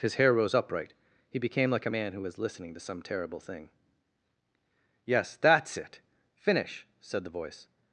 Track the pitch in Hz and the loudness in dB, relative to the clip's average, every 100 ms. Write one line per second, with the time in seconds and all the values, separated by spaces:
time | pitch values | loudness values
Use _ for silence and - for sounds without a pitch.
0 | 113 - 135 117 104 123 - 87 76 _ | -2 4 4 6 4 2 0 -6 -6 _
1 | _ _ _ 131 120 - 131 117 113 110 | _ _ _ -4 -2 2 2 2 0 -2
2 | 104 98 95 85 107 - 85 82 - 90 | -4 -6 -8 -4 -6 -6 -14 -12 -10 -10
3 | - 101 85 85 - 87 76 _ _ _ | -6 -6 -6 -8 -10 -12 -12 _ _ _
4 | _ _ _ _ _ _ _ _ _ _ | _ _ _ _ _ _ _ _ _ _
5 | - 123 98 - 151 156 - - - - | 0 0 0 2 6 6 4 -10 -10 -18
6 | _ _ _ _ - 175 - - - _ | _ _ _ _ 2 2 0 -10 -18 _
7 | - 98 87 85 78 - - _ _ | -6 -6 -6 -8 -8 -12 -20 _ _